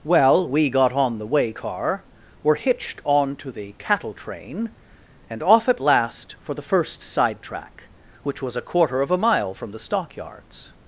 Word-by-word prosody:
Well, 165 +1 +5
we 145 0 +2
got 130 -1 +3
on 130 -5 0
the 105 - -8
way 125 -4 +1
car, 110 - -4 0.4
were 155 0 +4
hitched 250 - -1
on 145 -1 +2
to 135 - -9
the 100 -3 -11
cattle - - -1
train 215 - -8 0.6
and - - -8
off 225 +2 +6
at 250 - +3
last 130 -5 +2
for - - -7
the - - -8
first - - +1
sidetrack, - - -2 0.4
which 140 -1 -4
was 125 -2 -2
a 125 - -2
quarter 150 -7 +1
of 140 - -2
a 180 - +4
mile 215 - +2
from 100 - -10
the 110 +2 -10
stockyards. 110 - -5
140 Hz, 175 wpm, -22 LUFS, 125-170 Hz, 0.6 s, off